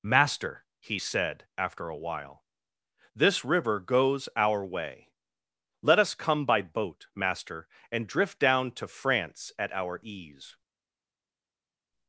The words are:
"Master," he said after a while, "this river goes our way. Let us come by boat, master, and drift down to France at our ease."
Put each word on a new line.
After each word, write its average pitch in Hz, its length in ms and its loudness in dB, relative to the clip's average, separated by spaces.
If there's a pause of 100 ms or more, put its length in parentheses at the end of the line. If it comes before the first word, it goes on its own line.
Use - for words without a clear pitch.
"Master," 120 600 2 (140)
he 104 200 -6
said 87 480 -4 (120)
after 87 320 -4
a 78 60 -6
while, 73 500 -8 (680)
"this 170 300 2
river 120 360 0
goes 131 540 0
our 107 300 2
way. 85 460 -8 (720)
Let 160 180 6
us 196 140 0
come 151 320 0
by 113 160 4
boat, 92 520 -6
master, 90 540 -4 (240)
and 113 160 -4
drift - 320 -2
down 131 360 4
to 101 120 -8
France - 680 -2
at 104 160 -4
our 90 280 -4
ease." 85 540 -14 (1500)